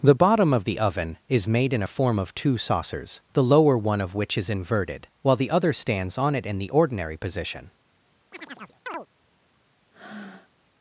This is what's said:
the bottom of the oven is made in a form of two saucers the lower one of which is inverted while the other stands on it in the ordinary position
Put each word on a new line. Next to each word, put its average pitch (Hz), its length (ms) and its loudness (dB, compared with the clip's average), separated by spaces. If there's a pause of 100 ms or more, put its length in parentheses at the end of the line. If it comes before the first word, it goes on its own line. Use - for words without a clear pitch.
the 139 120 8
bottom 190 360 4
of 117 120 0
the 104 160 -4
oven 87 400 -2 (100)
is 110 180 0
made 120 260 0
in 110 100 -2
a 95 40 -2
form 117 360 0
of 92 120 -6
two 135 240 -2
saucers - 640 -4 (120)
the 143 100 4
lower 143 340 6
one 104 240 0
of 95 140 -6
which 104 220 -2
is 101 120 -4
inverted 95 600 -4 (140)
while 135 120 6
the 117 160 -2
other 165 220 2
stands 95 440 -4
on 139 200 0
it 95 100 -6
in 101 100 -4
the 95 120 -6
ordinary 101 480 0
position 82 540 -8 (3000)